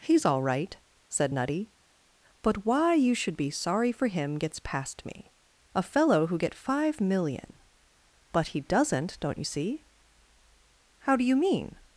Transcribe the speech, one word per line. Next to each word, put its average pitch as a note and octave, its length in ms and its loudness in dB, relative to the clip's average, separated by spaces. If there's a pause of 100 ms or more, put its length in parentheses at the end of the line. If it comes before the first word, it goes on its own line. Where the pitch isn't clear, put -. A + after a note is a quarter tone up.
'He's D#4+ 240 4
all C3+ 160 4
right,' C3+ 360 -2 (320)
said C#3 240 2
Nutty. C#3 400 -2 (680)
'But G3+ 240 0
why D#4 300 2
you B3+ 200 4
should F3+ 200 -4
be D3 160 -2
sorry A3 400 0
for B3+ 160 -2
him D3+ 320 -2
gets D#3 220 -4
past - 440 -8
me. - 280 -14 (420)
A F#3 80 0
fellow B3 440 4
who E3+ 120 -2
get - 160 -2
five D4 460 -2
million' F#3 540 -2 (760)
'But D#3+ 180 0
he D3+ 120 -4
doesn't, F3+ 580 -2
don't D3 180 -4
you - 80 -8
see?' F#3+ 420 -6 (1120)
'How C4+ 160 2
do B3 80 0
you B3+ 120 4
mean?' C#4 440 0 (160)